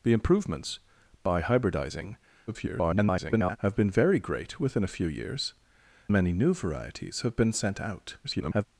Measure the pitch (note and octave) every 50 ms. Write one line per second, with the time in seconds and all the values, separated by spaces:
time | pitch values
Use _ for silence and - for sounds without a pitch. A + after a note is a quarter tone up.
0 | - A#2+ A#2 A2 - - F3 G#3 G3 - E2 C2+ - - - - _ _ _ _
1 | _ _ - _ _ F#2+ F2 F2 D#2+ - A#2+ B2+ A#2+ F#2+ - D2+ C#2 C2 - D2+
2 | D2 F#2+ G#2+ _ _ _ _ _ _ - A2 - - - F2+ - F2 E2+ F2+ G#2
3 | G#2 G2+ F#2 F#2 - D#2 - A2 A2 F2+ G2+ - - G2+ G2+ - G#2+ G2+ F#2 A#2
4 | B2 F3+ G3 C#3 - - D2+ - D2+ - - - C#3+ C3 - A#2+ G2 - - -
5 | F2+ E2 D2 A1 A1+ F#2 B2 C#3 B2 - - _ _ _ _ _ _ - _ -
6 | _ - G#2 G2 F2+ F2+ E2+ F2+ B2 F3 F#3 - - F2 D2+ B1 A1+ A#1 - -
7 | - - - - - A#2+ - - A2+ A2+ A2 - - G2+ G2 - - A2 F#2+ -
8 | _ - - - - - - G2 - - G2 G#2 G2+ _ _